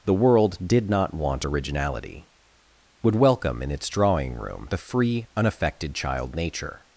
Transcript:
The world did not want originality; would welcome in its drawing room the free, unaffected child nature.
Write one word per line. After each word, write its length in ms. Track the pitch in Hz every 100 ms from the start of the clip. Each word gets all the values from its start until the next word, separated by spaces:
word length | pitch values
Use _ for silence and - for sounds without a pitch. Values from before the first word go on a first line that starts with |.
The 80 | -
world 420 | 95 127 117 107 90
did 240 | 90 120 101
not 240 | 101 95
want 320 | 80 71 67
originality; 840 | 69 73 69 71 71 110 - - - _ _ _ _ _ _ _
would 140 | 113 110
welcome 460 | 135 123 82 60
in 80 | 67
its 200 | 71 -
drawing 440 | 101 101 85 65
room 360 | 58 50 - -
the 80 | 92
free, 480 | - 127 120 117 113 -
unaffected 580 | 110 - 78 - 78 -
child 400 | 69 65 64 80
nature. 500 | 82 - - - _